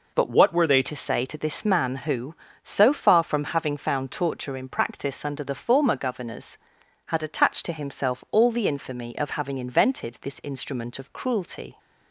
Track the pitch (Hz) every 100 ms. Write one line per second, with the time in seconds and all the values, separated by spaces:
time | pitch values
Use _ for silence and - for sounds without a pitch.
0 | _ - - 120 196 170 160 135 - 147
1 | - 123 127 147 151 - 214 180 127 131
2 | 156 127 131 - - _ - - 220 294
3 | - 175 165 147 147 165 156 147 - 139
4 | 131 - 170 - - 131 131 - - -
5 | 139 - 147 147 135 135 - 269 285 135
6 | 131 - 120 117 - - _ _ _ _
7 | - - 156 - - - - 151 143 -
8 | 131 127 - 214 240 233 196 139 - 123
9 | 120 - 143 - 139 135 123 160 220 262
10 | 120 - 135 - 147 135 - 127 117 -
11 | 131 - 254 226 175 - - - _ _
12 | _